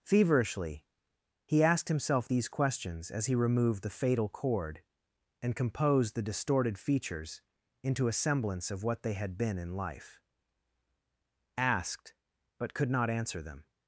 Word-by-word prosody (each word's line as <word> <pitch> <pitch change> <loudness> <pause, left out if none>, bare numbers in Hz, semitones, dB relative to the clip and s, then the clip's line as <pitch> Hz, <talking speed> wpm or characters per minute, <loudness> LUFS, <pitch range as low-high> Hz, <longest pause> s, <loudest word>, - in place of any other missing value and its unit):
Feverishly 115 - +3 0.6
he 155 0 +5
asked 170 +1 +4
himself 145 -5 +1
these 125 -3 +1
questions 95 - -2
as 110 +1 -2
he 130 - +1
removed 120 -3 +2
the 105 - -3
fatal 115 +1 +1
cord, 100 - -3 0.6
and 120 -1 -2
composed 130 -1 +2
the 115 - -1
distorted 115 +1 0
features 90 - -3 0.4
into 130 -1 +1
a 115 - +1
semblance 110 - 0
of 100 -1 -6
what 115 0 -1
they 110 -3 -3
had 100 -2 -5
been 110 -1 -1
in 85 +1 -7
life; 95 -8 -8 1.4
asked, - - 0 0.5
but - - -5
could 145 -4 0
not 120 -3 +2
answer 115 -6 -2
them. 75 -2 -14
115 Hz, 145 wpm, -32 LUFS, 95-130 Hz, 1.4 s, he